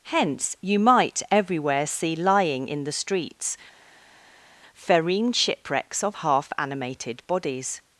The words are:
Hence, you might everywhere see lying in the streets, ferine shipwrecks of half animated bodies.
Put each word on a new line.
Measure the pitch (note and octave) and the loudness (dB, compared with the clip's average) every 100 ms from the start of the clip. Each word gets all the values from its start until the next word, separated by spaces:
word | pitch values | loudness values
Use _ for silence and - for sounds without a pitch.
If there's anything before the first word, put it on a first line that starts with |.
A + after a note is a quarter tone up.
Hence, | - D#4+ F#3+ B2+ - - | -2 0 0 0 -6 -6
you | F#3+ G3+ | 0 4
might | A3 B3 F3+ - - | 6 6 4 -2 2
everywhere | G#3 F#3+ E3 D3 C#3 | 2 2 -2 0 0
see | D3+ - E3 | 0 -2 -2
lying | D#3+ F#3 G3+ F3 C3 | 0 4 4 2 -2
in | C3 D3 | -4 -4
the | C#3+ | -4
streets, | - - G3 C#3 - - - - - - - - - - - - - - - | -6 -4 -4 -4 -8 -8 -8 -16 -20 -20 -20 -20 -20 -20 -20 -20 -20 -20 -14
ferine | - E3+ E3 F#3+ A#3+ | 2 2 4 0 0
shipwrecks | A#3 - - - C#3 - - | 0 -2 -4 -4 -4 -4 -4
of | G3+ - | -4 -2
half | D#3+ C#3 - - | 0 0 0 -6
animated | C#3+ C#3 B2+ B2+ B2 A#2 - | -4 -6 -8 -8 -10 -10 -4
bodies. | F3+ D#3+ C3 C3 - _ | -4 -2 -6 -8 -12 _